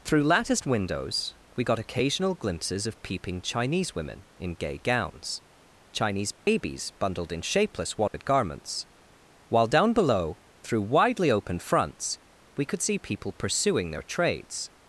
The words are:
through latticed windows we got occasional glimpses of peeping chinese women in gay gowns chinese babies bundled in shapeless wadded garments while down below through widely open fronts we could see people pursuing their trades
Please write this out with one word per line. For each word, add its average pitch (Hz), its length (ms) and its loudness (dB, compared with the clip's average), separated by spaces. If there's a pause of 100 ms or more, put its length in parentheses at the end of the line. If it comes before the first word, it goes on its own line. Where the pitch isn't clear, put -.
through 151 200 4
latticed 214 420 2
windows 87 680 -2 (200)
we 127 80 0
got 113 160 2
occasional 175 560 0
glimpses 95 520 -4
of - 140 -8
peeping 90 400 -6
chinese 139 540 -2
women 73 300 -8 (140)
in 87 160 -4
gay 71 240 -6
gowns - 640 -2 (520)
chinese 104 380 0
babies 80 720 -2
bundled 90 320 -2
in 82 100 -6
shapeless - 560 -2
wadded - 260 -2
garments 107 600 -2 (640)
while 113 200 4
down 180 260 4
below 110 440 2 (260)
through 113 180 2
widely 165 480 4
open 95 300 0
fronts - 580 -2 (380)
we 143 100 -2
could - 160 -6
see 202 160 0
people - 340 -6
pursuing 107 580 0
their 78 120 -6
trades - 680 -4 (180)